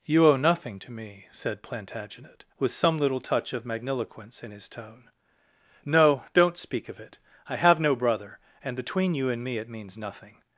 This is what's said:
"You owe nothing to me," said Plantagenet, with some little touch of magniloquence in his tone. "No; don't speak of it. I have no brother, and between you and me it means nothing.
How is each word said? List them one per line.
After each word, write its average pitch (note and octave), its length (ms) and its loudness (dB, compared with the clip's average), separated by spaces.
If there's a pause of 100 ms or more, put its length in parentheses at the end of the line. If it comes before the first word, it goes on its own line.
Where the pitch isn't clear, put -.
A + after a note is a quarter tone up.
"You D#3+ 220 6
owe D3 80 8
nothing C3 440 0
to - 120 -14
me," G#2+ 400 -14
said G#2+ 300 -8
Plantagenet, A2 800 -12 (160)
with C3 120 0
some D#3+ 280 2
little C3+ 220 0
touch - 320 -2
of A2+ 120 -8
magniloquence A#2 760 -6
in A2+ 80 -14
his G#2 160 -14
tone. A2+ 420 -16 (760)
"No; D3 480 4
don't F3 240 6
speak - 320 -6
of G#2+ 100 -14
it. A2 200 -20 (300)
I C3 80 -6
have E3 220 4
no D3+ 160 2
brother, A2+ 440 -2 (240)
and C3 120 -6
between F3 400 -2
you C3+ 140 -2
and A#2+ 140 -4
me B2+ 140 -4
it A2+ 120 -6
means G#2+ 280 -12
nothing. G#2+ 420 -12 (180)